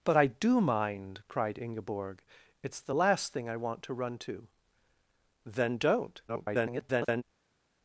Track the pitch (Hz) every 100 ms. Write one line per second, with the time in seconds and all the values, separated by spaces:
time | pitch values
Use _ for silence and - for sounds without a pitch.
0 | - 156 143 113 226 247 170 110 107 101
1 | 95 95 - 135 110 - 117 110 104 101
2 | 98 95 _ - _ _ 127 - - 143
3 | 190 196 - 139 117 117 117 113 - 123
4 | 123 120 - 101 113 _ _ _ _ _
5 | _ _ _ _ - 107 117 120 147 175
6 | - - - 113 - 110 113 127 - 123
7 | 120 120 - _ _ _ _ _